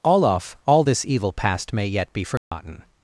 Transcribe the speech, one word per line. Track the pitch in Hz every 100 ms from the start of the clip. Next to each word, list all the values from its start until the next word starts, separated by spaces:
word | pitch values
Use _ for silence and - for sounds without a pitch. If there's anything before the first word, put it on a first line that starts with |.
Olaf, | 160 196 135 90 - -
all | - 151
this | 143 120
evil | 143 131 98
past | - 104 90 -
may | 110 101
yet | 98 90
be | 104
forgotten. | 87 - _ 82 85 80 _ _